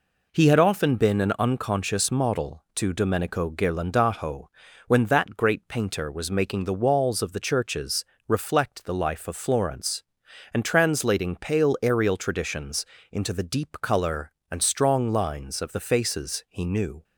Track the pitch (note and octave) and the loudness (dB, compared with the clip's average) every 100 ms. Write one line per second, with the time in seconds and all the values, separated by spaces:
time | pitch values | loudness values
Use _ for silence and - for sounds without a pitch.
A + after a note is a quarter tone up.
0 | _ _ _ - D3+ D3 F3+ G3 D#3 A#2 | _ _ _ 4 6 8 6 4 0 4
1 | G#2+ G2+ G2 - A#2 B2+ - G2 - G2+ | 4 4 2 2 0 0 0 -2 0 -2
2 | - B2+ B2+ E2 C#2+ D2 _ - G2 F2+ | 0 0 0 0 -4 -8 _ -4 -2 0
3 | G2 F#2 F2 - E2 D#2+ F#2 E2 F2 A#2+ | 0 2 0 -2 -4 0 0 0 0 2
4 | A#2 G#2 D#2+ C#2 B1+ _ - - - B2 | 2 0 -8 -8 -14 _ -20 -20 2 2
5 | G#2+ C#3+ - - A2 A2 _ B2 G2+ - | 4 2 0 0 2 2 _ -4 -4 -4
6 | D2+ D2+ E2 G2 F#2+ G2+ F#2 F#2+ B2 C#3+ | -6 -6 -2 -2 0 -2 -4 0 0 2
7 | C3 G#2 F2 F2+ - C3+ A#2 D#2+ C#2 - | 0 -2 -4 -6 -2 -2 -2 -6 -4 -6
8 | - _ - G#2+ - D3+ C3 - - F2+ | -8 _ -2 -2 0 0 0 -8 -6 -2
9 | D#2+ D#2+ - E2+ - B2 F2+ C2+ - - | -2 -4 -10 -8 -2 0 -2 -4 -8 -8
10 | _ _ _ - - A#2+ - E3+ E3 D3 | _ _ _ -20 -6 -4 2 2 4 2
11 | A#2+ G2+ F2+ E2+ - D#3 D3+ C3+ A#2+ A#2+ | 0 0 0 -6 -2 2 2 2 0 2
12 | G#2 F#2 - F2+ D#2+ D#2 C#2+ C#2+ - - | 2 0 -2 -4 -4 -6 -6 -8 -10 -18
13 | _ G#2 G2 F#2 F2 C3+ D3+ - - G2+ | _ -4 -4 -4 -4 -4 -6 -8 0 2
14 | F2 D#2 D2+ _ _ F2 - - C#3 C3+ | 2 -4 -8 _ _ -4 -2 2 2 2
15 | A#2+ A2 E2+ D2 C2+ - E2 F#2 - A#2+ | 2 0 0 -4 -8 -8 -6 -6 0 0
16 | A#2 - C#2 - _ - F2 G2+ F2 D2+ | 0 -4 -6 -10 _ -6 -2 0 -2 -6
17 | _ | _